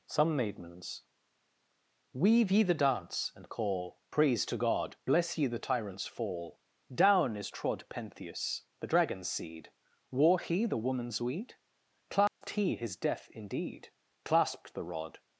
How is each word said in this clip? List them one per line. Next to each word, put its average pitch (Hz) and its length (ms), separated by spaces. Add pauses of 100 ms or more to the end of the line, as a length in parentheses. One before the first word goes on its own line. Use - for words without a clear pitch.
Some 156 280
Maidens. 90 680 (1080)
Weave 208 400
ye 208 120
the 175 100
dance, 123 640
and 95 140
call 92 600
Praise 139 340
to 123 120
God! 101 380 (100)
Bless 165 320
ye 151 100
the 117 120
Tyrant's 107 480
fall! 87 540 (320)
Down 165 420
is 104 160
trod 117 380
Pentheus, - 720 (180)
the 117 60
Dragon's 113 420
Seed! 82 440 (380)
Wore 160 280
he 185 280
the 160 100
woman's 120 460
weed? 143 320 (560)
Clasped - 400
he 185 260
his 110 200
death - 360
indeed, 123 560 (360)
Clasped - 500
the 87 100
rod? 80 360 (200)